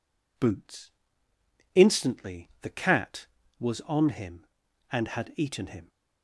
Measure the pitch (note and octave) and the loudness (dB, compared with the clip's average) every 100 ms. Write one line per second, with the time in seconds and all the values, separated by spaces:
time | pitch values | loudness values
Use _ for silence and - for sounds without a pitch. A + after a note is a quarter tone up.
0 | _ _ _ _ A#2+ F#2+ - - - _ | _ _ _ _ 0 0 -10 -20 -20 _
1 | _ _ _ _ _ _ _ F#3+ G#3 - | _ _ _ _ _ _ _ 8 8 6
2 | C3+ A2 G2+ F2+ - _ - - - D3 | -2 -4 -10 -12 -16 _ -12 -4 0 0
3 | - - - _ _ _ A#2+ A2+ - D3+ | 0 -16 -20 _ _ _ -6 -6 -4 0
4 | D#3 - F#2 E2+ _ _ _ _ _ A#2+ | 0 -2 -12 -14 _ _ _ _ _ -4
5 | A2+ - A2+ - C#3 - F#2 F2+ E2 _ | -4 -6 -8 -6 -6 -6 -10 -14 -18 _
6 | _ _ | _ _